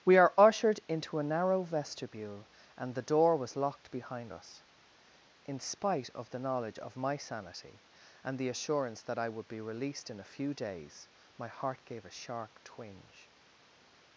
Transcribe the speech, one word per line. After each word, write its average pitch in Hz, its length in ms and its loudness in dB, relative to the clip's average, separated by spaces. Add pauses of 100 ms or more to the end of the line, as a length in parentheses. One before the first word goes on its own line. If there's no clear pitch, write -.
We 185 140 10
are 180 180 10
ushered 214 520 8
into 160 320 -2
a 147 40 0
narrow 180 380 2
vestibule, 117 840 -6 (280)
and 127 200 -8
the 123 80 -4
door 160 340 4
was 123 180 -6
locked 139 360 -4
behind 120 420 -10
us. - 320 -16 (800)
In 139 140 -8
spite 165 560 -2
of 120 140 -10
the 127 100 -10
knowledge 123 400 -4
of - 160 -12
my 135 220 -2
sanity 98 680 -12 (400)
and 131 160 -6
the 131 100 0
assurance 127 540 -2
that 117 160 -4
I 117 100 -2
would 110 200 -8
be 110 120 -8
released 117 480 -6
in 107 120 -10
a 98 40 -14
few 139 300 -6
days, 90 540 -8 (280)
my 117 120 -10
heart 131 360 -6
gave 117 200 -12
a - 60 -16
sharp - 520 -12
twinge. - 680 -18 (880)